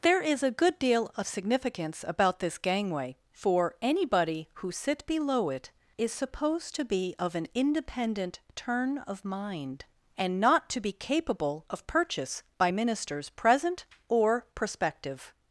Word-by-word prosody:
There 360 +2 +6
is 295 -5 +1
a 270 - +4
good 340 +8 +3
deal 235 -4 +3
of 205 -3 -4
significance 210 -6 -2
about 185 +2 +3
this 175 -4 -2
gangway, 175 -9 -1
for 180 -3 +2
anybody 180 - +2
who 185 -1 -7
sit 285 +11 -2
below 280 - +1
it 130 -1 -7 0.3
is 230 +1 +1
supposed 300 +6 -2
to 300 -3 -2
be 185 -5 -1
of 180 0 -2
an 165 -1 -3
independent 240 - -1 0.2
turn 255 +3 -1
of 195 -4 -9
mind, 190 -9 -6 0.3
and 185 0 0
not 250 +9 +6
to 250 - -1
be 205 -3 -3
capable 165 - -1
of - - -8
purchase 300 - 0
by 180 -1 +4
Ministers 190 -8 -2
present 285 +11 +3 0.2
or 230 +1 +4
prospective. 145 - -4
210 Hz, 145 wpm, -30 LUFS, 180-265 Hz, 0.3 s, There